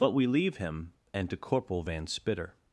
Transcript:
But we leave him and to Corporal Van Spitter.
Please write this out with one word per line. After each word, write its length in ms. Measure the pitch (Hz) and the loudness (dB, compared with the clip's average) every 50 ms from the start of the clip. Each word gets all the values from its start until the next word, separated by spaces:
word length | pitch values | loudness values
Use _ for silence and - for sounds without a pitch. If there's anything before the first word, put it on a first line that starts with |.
But 140 | - 127 104 | 4 4 4
we 100 | 139 127 | 4 4
leave 320 | 123 123 151 180 190 - | 4 4 4 2 2 0
him 380 | - 95 82 78 78 82 85 - _ _ _ - | -2 -4 -4 -4 -4 -6 -8 -12 _ _ _ -2
and 160 | 98 95 90 | -2 -2 -2
to 80 | 92 | -4
Corporal 460 | 87 - - 135 131 120 - 95 90 | -8 -2 0 0 0 0 0 -2 -2
Van 260 | 82 87 82 80 80 | -2 -2 -4 -4 -4
Spitter. 480 | - - - - 110 104 90 82 - - _ _ _ | -6 -6 -4 -2 -2 -2 -2 -4 -8 -10 _ _ _